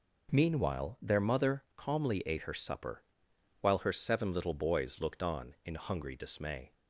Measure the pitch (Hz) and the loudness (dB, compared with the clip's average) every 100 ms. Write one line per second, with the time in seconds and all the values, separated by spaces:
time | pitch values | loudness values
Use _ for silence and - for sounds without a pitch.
0 | _ _ - 135 165 156 76 65 71 120 | _ _ 2 4 4 4 2 0 -4 -6
1 | 107 104 101 131 135 139 _ - - 151 | 2 4 4 4 2 0 _ -10 -4 0
2 | 143 101 - 80 - - - 69 64 - | 0 0 -2 -4 -4 -4 -4 -4 -6 -10
3 | _ _ _ _ _ _ 101 98 98 - | _ _ _ _ _ _ 2 4 2 0
4 | - 113 101 87 87 73 80 85 64 - | 0 0 2 0 -2 -2 2 2 0 -4
5 | 80 - 90 76 62 - - 80 - 92 | -4 -2 -2 -2 -8 -12 -10 -8 -4 -4
6 | 71 65 - - 76 71 - _ | -4 -8 -6 -4 -4 -6 -10 _